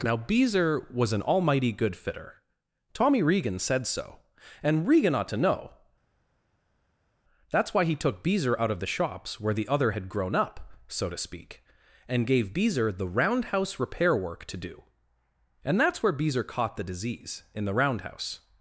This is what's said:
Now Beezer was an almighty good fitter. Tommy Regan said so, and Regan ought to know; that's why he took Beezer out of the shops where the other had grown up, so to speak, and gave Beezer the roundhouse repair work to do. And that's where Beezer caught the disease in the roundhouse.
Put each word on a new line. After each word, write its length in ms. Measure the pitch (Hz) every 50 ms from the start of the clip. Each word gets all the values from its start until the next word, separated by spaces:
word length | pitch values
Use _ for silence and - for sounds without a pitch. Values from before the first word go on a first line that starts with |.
| -
Now 140 | 117 117
Beezer 680 | 113 113 - 214 240 262 247 202 190 170 160 156 139 - -
was 220 | 120 120 123 104 113
an 80 | 101
almighty 500 | - 113 165 190 180 156 139 139 127 120
good 240 | 107 - 113 104 92
fitter. 480 | - - - - - 78 - - _ _ _ _ _ _ _ _ _ _ _ _
Tommy 280 | - 220 285 285 240
Regan 380 | 165 147 185 202 139 117 92 90
said 260 | - - 131 131 123
so, 340 | - - - 60 - - - _ _ _ _ - - - - -
and 240 | 147 156 156 165
Regan 280 | 220 311 330 240 180 139
ought 120 | 117 98
to 100 | - 107
know; 360 | 104 151 185 120 - - - - _ _ _ _ _ _ _ _ _ _ _ _ _ _ _ _ _ _ _ _ _ _ _ _ _ _ _ _ _ _ _ _ _ _ _
that's 200 | - 175 - -
why 140 | - 208 180
he 100 | 160 156
took 280 | 143 - 143 107 92 -
Beezer 360 | 170 202 202 147 123 120 -
out 120 | 113 107
of 80 | 107 87
the 100 | 92 -
shops 500 | - - 180 143 92 92 - - - -
where 140 | 104 107 104
the 160 | 110 110 -
other 220 | 139 139 139 113
had 180 | 92 104 95
grown 300 | 92 - 104 95 92 110
up, 360 | 190 202 - - - - - - - -
so 220 | - - - 110 -
to 80 | 85
speak, 480 | - - - - 82 - - - - _ _ _ _ _ _ _ _ _
and 200 | - 123 120 117
gave 260 | 123 131 127 110 95 98
Beezer 400 | 175 208 233 180 131 110 110 98
the 160 | 90 98 90
roundhouse 680 | 90 113 143 190 240 254 233 - - 196 190 - -
repair 380 | - 202 - - - 170 175 151
work 300 | 104 95 85 85 - -
to 120 | - -
do. 260 | 90 - - - - - _ _ _ _ _ _ _ _ _ _ _ _ _ _ _ _
And 160 | 135 160 214
that's 200 | 285 359 339 -
where 120 | - 208 156
Beezer 320 | 131 156 156 127 127 110
caught 320 | - - - 117 107 -
the 80 | - 92
disease 580 | 87 90 87 101 123 107 - - - - - - _ -
in 120 | 107 107
the 80 | 101 95
roundhouse. 680 | 120 139 143 123 95 87 - - - - - - - _ _ _ _